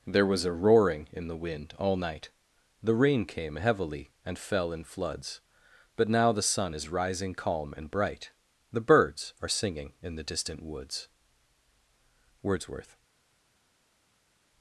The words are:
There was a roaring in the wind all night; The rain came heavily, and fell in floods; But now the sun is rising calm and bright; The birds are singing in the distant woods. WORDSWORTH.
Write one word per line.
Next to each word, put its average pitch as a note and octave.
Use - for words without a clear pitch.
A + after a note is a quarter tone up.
There G2+
was F#2+
a F2+
roaring F2
in E2+
the E2
wind D#2+
all G2
night; E2+
The A2+
rain B2+
came D#2
heavily, E2
and F2+
fell F2+
in D#2+
floods; D2+
But A2
now A#2
the G#2
sun F#2
is D2+
rising F2+
calm D#2
and D#2
bright; F#2+
The A2+
birds A2
are E2+
singing D2+
in E2+
the D#2
distant D#2
woods. C#2+
WORDSWORTH. -